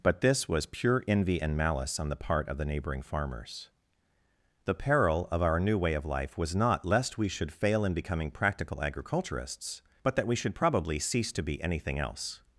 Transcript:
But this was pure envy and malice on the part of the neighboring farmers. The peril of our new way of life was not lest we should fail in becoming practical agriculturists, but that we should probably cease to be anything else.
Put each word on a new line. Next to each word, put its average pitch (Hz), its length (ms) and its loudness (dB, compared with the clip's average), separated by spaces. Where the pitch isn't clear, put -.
But 87 180 4
this 135 280 4
was 80 160 2
pure - 420 0
envy 95 340 2
and 76 140 0
malice 76 440 0
on 76 100 -2
the 71 60 -2
part - 340 -2
of 73 80 -4
the 73 80 -2
neighboring 73 360 -4
farmers. 67 680 -8
The 98 80 2
peril 87 580 4
of 85 100 2
our 82 180 4
new 104 180 2
way 85 160 2
of 73 120 -2
life 69 320 -4
was 82 160 -2
not 107 320 2
lest 110 320 0
we 107 100 0
should 117 240 -4
fail 107 320 2
in 92 100 2
becoming 80 360 -2
practical - 540 -2
agriculturists, - 1000 -6
but 131 120 0
that 107 120 0
we 120 80 2
should - 200 -4
probably 82 440 2
cease - 340 -2
to 95 80 -2
be 76 200 -2
anything 78 360 -2
else. - 420 -6